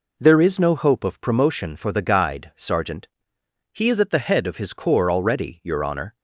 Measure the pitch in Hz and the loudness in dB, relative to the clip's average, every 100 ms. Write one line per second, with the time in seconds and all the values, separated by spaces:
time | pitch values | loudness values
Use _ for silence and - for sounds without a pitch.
0 | _ _ 139 156 180 190 170 156 151 135 | _ _ 6 6 4 2 0 2 2 2
1 | 98 - - 117 147 - 82 76 107 98 | -2 -4 -2 0 0 -2 -10 -6 -4 -4
2 | 92 87 82 71 - - - 85 80 78 | 0 0 0 -6 -14 -12 -4 -2 -2 -10
3 | - _ _ _ _ _ _ - 226 214 | -12 _ _ _ _ _ _ -4 -2 0
4 | 202 151 - 180 90 - 101 - 175 127 | 0 -2 0 -2 -2 -6 -8 -6 0 2
5 | 90 90 98 127 76 85 85 76 71 69 | 2 0 0 -2 -6 -8 -6 -4 -4 -6
6 | 90 _ | -10 _